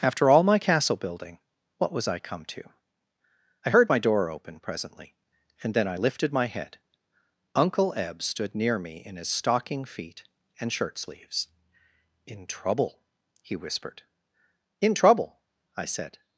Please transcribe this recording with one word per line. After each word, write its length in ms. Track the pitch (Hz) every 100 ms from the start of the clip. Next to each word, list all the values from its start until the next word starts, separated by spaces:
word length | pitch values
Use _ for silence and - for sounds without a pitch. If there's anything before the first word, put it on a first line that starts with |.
After 280 | 165 - 139
all 100 | 147
my 160 | 190 208
castle 380 | - 160 -
building 440 | 104 92 85 82 85 _ _ _ _
what 140 | 175
was 160 | 151 107
I 120 | 87
come 260 | - 87
to? 180 | 78 - - _ _ _ _ _ _ _ _ _
I 60 | 127
heard 220 | 208 233
my 100 | 127
door 320 | 110 107 85
open 300 | 78 - 80
presently, 540 | - 82 - - - _ _ _ _ _
and 120 | 117
then 120 | 110 98
I 100 |
lifted 380 | 90 120 - 151
my 140 | 139 120
head. 320 | 98 73 - _ _ _ _ _ _ _ 131
Uncle 380 | 175 185 190 120
Eb 260 | 85 82
stood 320 | - - 104
near 240 | 107 113 110
me 240 | 85 80
in 120 | 107 90
his 120 | 82
stocking 560 | - - 120 - 139
feet 400 | 131 - 82 - - _ _ -
and 120 | 117
shirt 260 | - 85 -
sleeves. 500 | - 71 - - - _ _ _ _ _ _ _ -
'In 220 | 107 90
trouble,' 540 | - 92 113 110 - _ _ _ _
he 140 | - 90
whispered. 460 | 80 - - - _ _ _ _ _ _ _ _
'In 140 | 208 208
trouble,' 440 | 185 233 82 _ _ _ _ -
I 100 | 82
said. 320 | - 80 - _